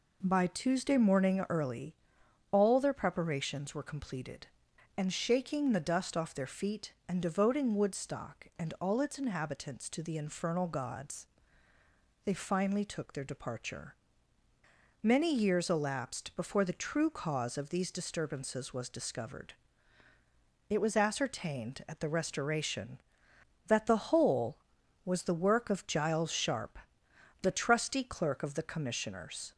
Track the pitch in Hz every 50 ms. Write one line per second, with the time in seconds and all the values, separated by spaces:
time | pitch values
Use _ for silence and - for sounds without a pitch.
0 | _ _ _ _ 190 185 190 185 180 175 - - - 254 262 254 - - 277 262
1 | 226 196 190 190 185 190 185 190 - - 170 160 147 127 117 120 135 156 - _
2 | _ _ _ _ - _ _ _ _ _ - 202 202 220 247 269 262 285 269 -
3 | - 180 - - 165 165 147 139 - - - 139 143 - - 151 135 - - 147
4 | - - - 131 127 - 123 - - - _ _ _ _ _ _ - _ _ -
5 | 190 185 185 - - - 240 269 262 - 302 294 294 277 220 180 139 175 170 185
6 | 185 - - 170 160 - - - 131 - - - 190 202 214 208 - - _ _
7 | _ - 175 180 170 170 160 202 202 226 262 302 277 240 214 202 208 196 190 -
8 | - - 151 - - - - _ - - _ - 170 160 - - - 185 208 247
9 | 285 294 - - 277 247 185 165 156 151 143 - - 147 127 107 - - - -
10 | 160 170 156 156 147 151 - - - 165 170 180 180 170 160 147 131 117 127 -
11 | 139 - - - - _ _ _ _ _ _ _ _ _ _ _ _ _ _ _
12 | _ _ _ _ _ 208 190 - - - 202 190 196 196 202 208 202 - - -
13 | 143 - - 143 139 - - _ - 127 117 113 - - - 73 76 - - _
14 | _ _ _ _ _ _ _ _ _ _ _ _ _ _ _ _ _ _ _ _
15 | - 214 240 277 330 339 302 240 214 196 180 175 170 - 175 156 147 139 139 131
16 | 120 - - - - - _ - 175 - - 208 196 175 - _ - - - 294
17 | 311 320 - - - 165 143 127 120 123 - 147 143 147 175 180 185 - - 180
18 | - - - 175 156 147 151 135 131 - - 127 127 - - 127 123 - - 117
19 | - - - 139 - 151 139 - - - - _ _ _ _ _ _ _ _ _
20 | - - _ _ _ _ _ _ _ _ _ _ _ _ 208 208 196 226 - 214
21 | 208 214 208 - 233 226 - - - 156 139 127 110 117 - - - - 156 _
22 | - 151 156 165 156 - - 156 139 147 156 156 147 - - 107 95 120 131 -
23 | _ _ _ _ _ _ _ - - _ _ _ _ - 220 214 214 - 226 208
24 | - - 311 330 311 202 139 123 117 113 - _ _ _ _ _ _ _ _ _
25 | _ 185 180 170 - - 175 160 175 196 214 233 233 - 202 - - - - 160
26 | 147 160 160 160 165 160 - - - - 139 110 104 - _ - - _ _ _
27 | _ _ _ - - - _ _ - 185 - - - - 233 226 - - - 269
28 | 254 _ - - 175 151 131 - - 147 139 151 156 - - 160 147 123 113 -
29 | - 107 95 92 80 78 - - - - _